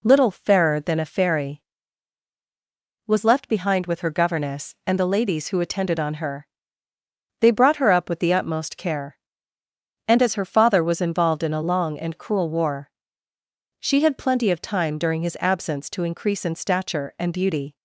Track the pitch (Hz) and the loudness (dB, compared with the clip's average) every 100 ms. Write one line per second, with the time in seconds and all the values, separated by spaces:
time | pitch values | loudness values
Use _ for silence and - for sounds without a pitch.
0 | 220 277 240 - - 190 165 151 151 160 | 6 6 4 0 2 4 4 0 -2 -2
1 | 156 - 180 160 139 143 _ _ _ _ | -2 -2 0 0 -4 -10 _ _ _ _
2 | _ _ _ _ _ _ _ _ _ _ | _ _ _ _ _ _ _ _ _ _
3 | - 214 220 277 - 208 185 190 175 170 | -2 2 4 2 2 -2 0 -2 -2 -4
4 | 170 156 175 170 143 143 - - - 185 | -2 0 0 0 -4 -6 -10 -8 -4 0
5 | 180 196 226 156 - 180 175 - 185 160 | 0 0 0 -2 -2 -2 -2 -2 -2 -2
6 | 151 151 156 139 - _ _ _ _ _ | -2 -4 -6 -8 -14 _ _ _ _ _
7 | _ _ _ _ 226 220 262 311 254 180 | _ _ _ _ 2 6 2 4 2 2
8 | - 170 170 180 - 160 160 - 180 151 | 0 -2 0 0 0 -6 -6 -8 -6 -6
9 | 139 _ _ _ _ _ _ _ _ _ | -8 _ _ _ _ _ _ _ _ _
10 | - 233 247 - 185 220 226 196 165 170 | 0 2 2 0 0 2 4 4 2 0
11 | 170 165 165 156 160 156 165 180 165 151 | 0 0 0 0 -2 -2 -2 -2 -2 -4
12 | 165 160 - 208 165 165 160 139 143 _ | -8 -8 -4 -2 -2 -2 -2 -4 -10 _
13 | _ _ _ _ _ _ _ _ - 277 | _ _ _ _ _ _ _ _ -2 2
14 | 311 - 262 254 220 170 - 202 160 151 | 2 0 -2 0 0 -2 -2 -2 -2 -2
15 | 165 160 170 - 180 185 - 143 - - | -2 -2 -4 -2 -2 0 -2 -6 -6 -6
16 | 170 165 214 202 170 165 - 185 - 151 | -4 -2 -4 -2 -4 -4 -2 -2 -2 -6
17 | 139 - 175 175 190 160 139 _ | -6 -6 -4 -2 -2 -2 -6 _